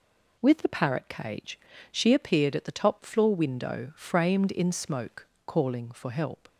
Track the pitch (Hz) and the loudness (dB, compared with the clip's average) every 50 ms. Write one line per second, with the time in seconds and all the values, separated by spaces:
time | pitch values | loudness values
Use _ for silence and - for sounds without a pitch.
0 | _ _ _ _ _ _ _ _ - 262 311 - - - - - 170 143 127 - | _ _ _ _ _ _ _ _ 4 4 4 4 2 -4 0 0 0 0 0 -2
1 | - _ - - - 113 104 - _ - - _ _ _ - - - _ - - | -6 _ -14 -10 -8 -8 -8 -8 _ -14 -16 _ _ _ -20 -20 -20 _ -6 2
2 | - 226 254 294 - - 190 151 147 143 - - _ - - - - 208 - _ | 4 4 4 4 4 2 2 2 2 2 0 -4 _ -6 -8 0 0 0 0 _
3 | - - - 226 214 220 208 170 160 135 127 123 127 117 117 113 120 139 - - | -16 -2 0 2 2 4 2 2 0 -2 -2 -6 -6 -6 -6 -6 -8 -12 -14 -18
4 | - - - 175 165 180 190 196 196 190 - - 175 180 170 - - - 156 127 | -6 0 0 2 2 2 2 2 2 0 0 0 0 0 0 -4 -4 -4 -4 -6
5 | 113 - _ - - _ _ _ _ - - 170 135 131 123 120 120 117 120 - | -6 -8 _ -20 -20 _ _ _ _ -2 0 0 0 0 -2 -6 -8 -10 -14 -12
6 | - 127 113 147 160 127 - _ _ - _ | -10 -8 -4 -4 -4 -4 -6 _ _ -20 _